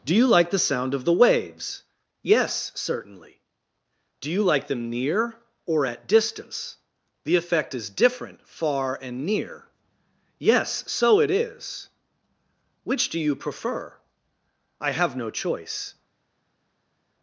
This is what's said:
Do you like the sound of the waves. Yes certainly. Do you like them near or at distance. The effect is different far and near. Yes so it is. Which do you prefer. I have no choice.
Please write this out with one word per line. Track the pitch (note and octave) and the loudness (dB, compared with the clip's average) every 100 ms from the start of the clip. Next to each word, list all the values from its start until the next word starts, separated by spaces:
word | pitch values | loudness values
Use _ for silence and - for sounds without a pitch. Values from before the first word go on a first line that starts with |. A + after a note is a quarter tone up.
Do | C3 | 2
you | G3+ | 4
like | B3+ F3+ F3 | 6 6 4
the | G3 | 0
sound | - B2+ C3 | 0 -2 -2
of | C3+ | -2
the | B2+ | 0
waves. | F3 A#3 C#3+ F2 - - - _ _ _ _ | 6 6 6 0 -12 -14 -14 _ _ _ _
Yes | D#3+ A#3 - - - | 2 2 2 -4 -8
certainly. | - - B2+ G2+ G2 D#2 _ _ _ _ _ _ _ _ _ | -10 -6 -6 -6 -20 -20 _ _ _ _ _ _ _ _ _
Do | D3 | -4
you | F3+ | 0
like | F#3+ D3 | 2 2
them | - B2+ A#2 | 0 -4 -4
near | A#2+ C3 F#3+ A#3 - _ _ - | -2 -2 0 -2 -8 _ _ -2
or | D#3+ | 0
at | C3 A#2+ - | 0 -4 4
distance. | A3 G#3+ - - - - - _ _ _ _ | 4 4 -8 -14 -12 -12 -16 _ _ _ _
The | C#3+ | 0
effect | E3+ E3+ E3 - | 0 2 -2 0
is | B2+ G2+ | -8 -8
different | G2 A#3 - G#2+ F2+ _ | 2 2 2 -14 -16 _
far | - D#3 C#3 C3+ C3 | -4 -2 0 -2 -4
and | C3 B2 | -6 -6
near. | D#3+ G3+ F2 D#2 - _ _ _ _ _ _ _ | -2 -2 -4 -12 -20 _ _ _ _ _ _ _
Yes | D#3+ A#3+ - - - | 2 2 0 -6 -8
so | - A#3+ G#3 | 0 4 4
it | C#3+ | 4
is. | F#3+ G#2+ E2 - - - _ _ _ _ _ _ _ _ _ | 2 -2 -8 -14 -14 -16 _ _ _ _ _ _ _ _ _
Which | F3+ C4 - | -4 -2 -2
do | E3 | 0
you | D3+ | 0
prefer. | C#3 D3+ - A#3 G3 D#2+ - _ _ _ _ _ _ _ _ | 0 -4 -6 -6 -6 -8 -16 _ _ _ _ _ _ _ _
I | C#3+ | -4
have | C#3 E3+ B2+ | 0 0 0
no | A2+ | -4
choice. | - F3+ G#2 E2 - - _ _ _ _ _ _ _ _ _ _ _ _ _ | -4 -4 -4 -6 -10 -10 _ _ _ _ _ _ _ _ _ _ _ _ _